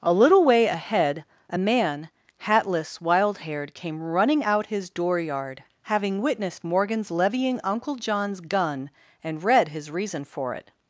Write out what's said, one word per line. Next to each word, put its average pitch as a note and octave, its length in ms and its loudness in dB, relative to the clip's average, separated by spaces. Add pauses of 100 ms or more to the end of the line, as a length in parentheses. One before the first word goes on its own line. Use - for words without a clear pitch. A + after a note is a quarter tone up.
A F3 100 2
little D#4+ 300 8
way A#3 220 6
ahead D#3+ 600 0 (240)
a F#3 100 -2
man, F#3 520 0 (300)
hatless, F#3+ 640 0
wild F#3+ 380 2
haired, D3 340 -8
came D#3+ 280 -8
running G#3 420 2
out G#3 240 0
his G3 240 -6
dooryard, D#3 680 -4 (220)
having G3+ 380 -2
witnessed G#3 420 -4
Morgan's G3+ 480 -2
levying A#3 540 0
Uncle A#3 320 -4
John's G3+ 440 -4
gun D#3 500 -2 (340)
and D#3+ 180 -6
read A3+ 260 4
his D3 220 -10
reason E3+ 340 -6
for C3 300 -6
it. - 160 -14 (200)